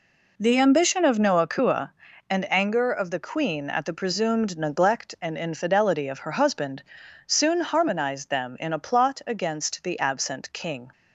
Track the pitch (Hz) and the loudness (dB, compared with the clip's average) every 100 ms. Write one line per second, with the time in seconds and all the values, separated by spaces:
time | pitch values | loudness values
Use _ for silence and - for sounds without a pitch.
0 | _ _ _ _ 214 254 269 277 349 381 | _ _ _ _ 2 6 6 6 4 4
1 | 320 220 208 180 165 - 233 139 139 _ | 4 4 4 4 2 2 2 2 -4 _
2 | - - _ 190 - 180 202 233 247 - | -20 -20 _ -4 0 0 2 0 0 -2
3 | 180 180 - 311 262 151 143 160 160 165 | -4 -6 -4 -2 -2 -2 -4 -4 -6 -6
4 | 185 180 220 226 214 165 156 147 185 233 | -4 -2 0 0 -2 -2 -4 2 2 2
5 | - - 170 - 165 156 170 196 214 156 | -6 -10 -8 -6 -6 -4 0 2 2 0
6 | 139 135 156 151 285 - 139 135 - - | -4 -8 -8 0 0 0 -6 -8 -16 -20
7 | - - - - 302 349 311 311 330 175 | -20 -20 -4 0 2 0 0 0 0 0
8 | 139 139 - 135 127 131 160 160 - 240 | -2 -4 -2 -2 -2 -6 -4 -4 0 2
9 | 262 269 - 214 175 156 - - 180 - | 2 0 -8 -4 -4 -4 -6 -6 -8 -2
10 | 143 135 - 131 - - 175 135 123 _ | -2 -2 -6 -8 -12 -10 -8 -10 -12 _
11 | _ | _